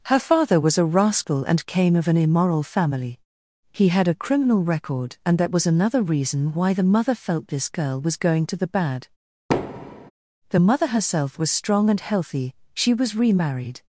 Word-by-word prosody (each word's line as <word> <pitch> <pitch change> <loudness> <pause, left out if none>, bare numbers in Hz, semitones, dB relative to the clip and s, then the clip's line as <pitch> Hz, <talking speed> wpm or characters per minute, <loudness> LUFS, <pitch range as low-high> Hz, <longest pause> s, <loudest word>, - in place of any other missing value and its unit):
Her 270 +1 +3
father 310 - +3
was 155 0 +2
a 175 - +4
rascal 175 -5 +1
and 165 +3 0
came 180 -1 +2
of 170 -1 0
an 165 -1 +3
immoral 165 0 +2
family. 140 - -3 0.5
He 195 -3 +3
had 185 +1 +2
a 170 - +2
criminal 255 - +1
record, 140 -7 -4
and 175 0 +3
that 175 0 -1
was 175 -1 +1
another 200 +10 +2
reason 145 - -1
why 185 +3 0
the 195 0 -1
mother 225 +7 +2
felt 180 -7 -5
this 140 -3 -4
girl 135 -6 -5
was 165 +1 -2
going 160 -3 0
to 195 - -5
the 185 0 -3
bad. 160 -9 -3 1.4
The 180 - +3
mother 255 - +4
herself 170 - -2
was 160 -2 0
strong 210 0 +1
and 210 -2 +1
healthy; 145 -10 -4 0.2
she 245 - +2
was 240 -2 -1
remarried. 155 - -1
175 Hz, 180 wpm, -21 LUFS, 155-205 Hz, 1.4 s, a